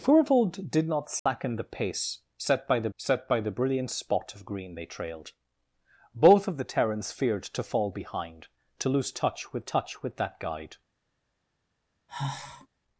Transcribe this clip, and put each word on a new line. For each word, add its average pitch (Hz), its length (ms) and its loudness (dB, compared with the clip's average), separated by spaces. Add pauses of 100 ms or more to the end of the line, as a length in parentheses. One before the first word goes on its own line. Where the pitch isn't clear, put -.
Thorvald 254 680 4
did 160 160 2
not 151 240 -2
slacken - 460 -2
the 107 60 -4
pace - 580 -6 (140)
set - 320 0
by 123 120 4
the 107 160 0
set - 340 -2
by 117 120 2
the 104 100 -2
brilliant 127 400 0
spot - 460 -4
of 98 100 -18
green 92 300 -8
they 85 100 -8
trailed. 82 460 -10 (840)
Both 190 340 8
of 170 100 -4
the 131 60 -4
Terrans 110 480 0
feared 107 320 0
to - 200 -6
fall 107 260 -2
behind, 85 560 -8 (320)
to - 120 -2
lose 135 220 0
touch - 400 -4
with 120 180 -8
touch - 380 -4
with 123 180 -8
that 98 200 -4
guide. 78 380 -8 (2250)